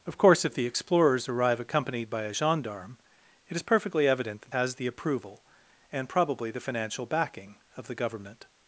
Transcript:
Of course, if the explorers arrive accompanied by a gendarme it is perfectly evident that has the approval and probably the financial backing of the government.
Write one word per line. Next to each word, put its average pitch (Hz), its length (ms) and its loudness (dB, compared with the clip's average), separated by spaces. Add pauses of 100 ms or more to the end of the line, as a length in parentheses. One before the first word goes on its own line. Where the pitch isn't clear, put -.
Of 160 120 -10
course, 180 280 8
if 151 80 -2
the 123 120 -2
explorers 135 640 2
arrive 123 300 2
accompanied 123 500 -4
by 110 140 -4
a 104 100 -6
gendarme 117 680 -2 (520)
it - 60 -6
is 170 80 -4
perfectly 180 420 2
evident 120 360 0
that - 100 -16
has 127 240 0
the 123 140 -4
approval 117 540 -4 (500)
and 131 160 -4
probably 139 420 0
the 117 100 -8
financial 117 460 -4
backing 113 480 -4 (220)
of 123 100 -12
the 127 80 -10
government. 110 520 -6 (220)